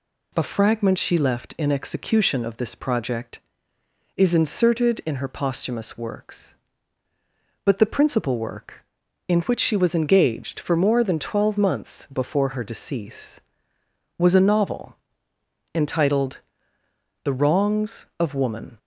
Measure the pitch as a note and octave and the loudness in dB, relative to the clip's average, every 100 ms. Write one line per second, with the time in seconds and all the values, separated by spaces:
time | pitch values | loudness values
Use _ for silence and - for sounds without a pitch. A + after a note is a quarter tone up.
0 | _ _ _ - - - G3+ A3 G3 F#3+ | _ _ _ -4 -2 2 2 4 2 0
1 | - E3+ C#3 B2 - - D3 C#3 - C#3+ | 0 2 2 0 -6 -4 0 0 -4 -8
2 | - A3 G3 B2+ A#2 A2+ A#2+ - - A#2+ | 0 2 2 -2 -4 -6 -8 -6 -2 -2
3 | A2 A#2 - - _ _ _ _ _ _ | -2 -6 -6 -20 _ _ _ _ _ _
4 | _ - F#3 E3+ D#3 - A#3 A#3 A#3+ A#3 | _ 0 4 4 2 2 2 4 0 0
5 | - C3+ C3+ - C#3 B2+ - A#2 - - | -4 -4 -6 -4 -4 -4 -6 -6 -8 -8
6 | A#2 B2 - - - _ _ _ _ _ | -8 -8 -14 -18 -20 _ _ _ _ _
7 | _ _ _ _ _ _ - G3 G#3 - | _ _ _ _ _ _ 0 4 2 4
8 | D4 G3+ C#3+ A#2+ A2 - - - _ _ | 2 2 -2 -4 -4 -8 -14 -20 _ _
9 | _ _ - E3+ E3+ A#3+ - G#3 F3 E3 | _ _ 0 0 2 -2 0 2 2 0
10 | D3+ F#3+ C#3+ A2 - - - E3+ G3 A#3 | 4 4 4 0 -10 -12 -2 2 4 2
11 | G#3 D#3+ - G#3 G#3+ G3+ G3 B2 - - | 2 -2 -2 0 2 2 2 0 -6 -14
12 | - C3+ B2+ C#3+ C3+ B2+ G#2+ A2+ - C3 | -6 -4 -2 0 0 -2 -6 -6 -6 -6
13 | G#2 - - - _ _ _ _ _ _ | -6 -12 -16 -18 _ _ _ _ _ _
14 | _ - F3 F#3 F#3+ G#3+ F#3 - - - | _ 2 4 6 4 2 0 -4 -10 -20
15 | _ _ _ _ _ _ _ E3 D3 E3 | _ _ _ _ _ _ _ -2 -2 2
16 | C#3+ C#3+ C3+ - _ _ _ _ _ _ | 2 2 -2 -6 _ _ _ _ _ _
17 | _ _ - B2+ C#3+ F3+ G#3 G#3+ G#3+ - | _ _ -6 0 2 2 2 0 -4 -8
18 | - _ D#3+ C#3 B2+ G#2 - B2 | -18 _ -2 0 -2 -2 -10 -16